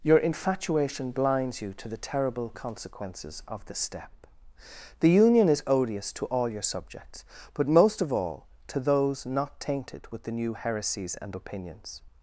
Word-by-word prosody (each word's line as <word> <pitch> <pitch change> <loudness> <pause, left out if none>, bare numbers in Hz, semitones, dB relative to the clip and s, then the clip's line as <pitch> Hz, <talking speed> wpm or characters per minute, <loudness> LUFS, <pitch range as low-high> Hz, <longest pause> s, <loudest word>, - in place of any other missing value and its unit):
Your 155 +1 +8
infatuation 155 -6 -1
blinds 130 -1 0
you 100 -2 -7
to 100 - -13
the 110 0 -8
terrible 125 -4 -3
consequences 100 -8 -11
of - - -10
the - - -13
step. - - -5 0.9
The 165 - +7
union 220 +2 +8
is 150 -2 +3
odious 125 -7 +1
to - - -5
all 125 -2 0
your 105 -2 -8
subjects, - - -6 0.3
but 145 -2 -1
most 185 +8 +7
of 165 -7 -1
all 85 - -3 0.2
to 140 - -3
those 140 0 +1
not 140 +3 -3
tainted 140 -3 -6
with 115 -1 -11
the 115 - -7
new 115 0 -3
heresies 105 -5 -3
and 100 -2 -11
opinions. 95 -3 -11
130 Hz, 160 wpm, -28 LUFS, 110-145 Hz, 0.9 s, Your